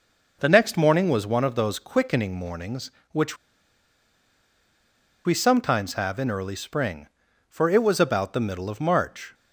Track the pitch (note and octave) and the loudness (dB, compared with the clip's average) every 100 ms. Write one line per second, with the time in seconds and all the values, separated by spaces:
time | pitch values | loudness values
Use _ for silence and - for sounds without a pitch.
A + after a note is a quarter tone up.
0 | _ _ _ _ C#3+ G3 A3+ - D3+ D#3+ | _ _ _ _ 4 4 4 2 4 4
1 | F#3+ A#2 G2+ A#2 C3 A#2+ G#2+ G2 - B3+ | 2 0 0 -2 0 0 -2 -4 -2 -2
2 | B3+ C3 G2+ F2+ F2 E2+ F2+ B2+ - _ | 0 -2 -2 -6 -8 -8 -8 -10 -12 _
3 | _ D#3 D3+ - _ _ _ _ _ _ | _ -4 -4 -6 _ _ _ _ _ _
4 | _ _ _ _ _ _ _ _ _ _ | _ _ _ _ _ _ _ _ _ _
5 | _ _ F3+ D#3+ B3 B3+ - A#2 G2 - | _ _ -2 2 4 2 2 0 -2 -6
6 | F#2+ G2 C3 G2 F#2+ G2 - D3+ A#2+ D#2 | -6 -4 -4 -4 -6 -10 -8 -4 -4 -6
7 | - _ _ _ _ - D#3+ G#3 G#3+ F#3 | -16 _ _ _ _ -2 2 4 2 2
8 | D#3+ G2+ G2 C3+ G#2+ F2+ F#2 G#2 D#3 E3+ | 2 0 -2 -2 -4 -4 -8 -4 0 0
9 | - - - _ _ | -2 -10 -20 _ _